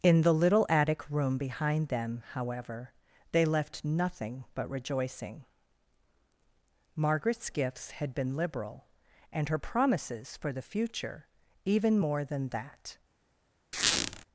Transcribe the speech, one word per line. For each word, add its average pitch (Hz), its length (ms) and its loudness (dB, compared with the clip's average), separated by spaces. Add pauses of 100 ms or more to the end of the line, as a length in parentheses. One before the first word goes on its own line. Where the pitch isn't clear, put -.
In 165 200 8
the 165 100 6
little 180 340 6
attic 156 440 2
room 139 260 0
behind 151 520 -2
them, 117 420 -2
however, 120 600 -6 (420)
they 165 120 4
left 156 400 -2
nothing 147 600 -2 (100)
but 117 120 -2
rejoicing. 131 800 -4 (1500)
Margaret's 156 560 0
gifts - 400 -4
had 139 240 -6
been 131 200 -2
liberal, 131 500 -4 (460)
and 151 180 -2
her 156 100 0
promises 180 760 -2
for 147 140 -4
the 131 120 -6
future - 640 -6 (380)
even 214 340 4
more 147 260 2
than 139 260 -2
that. - 500 -10 (1400)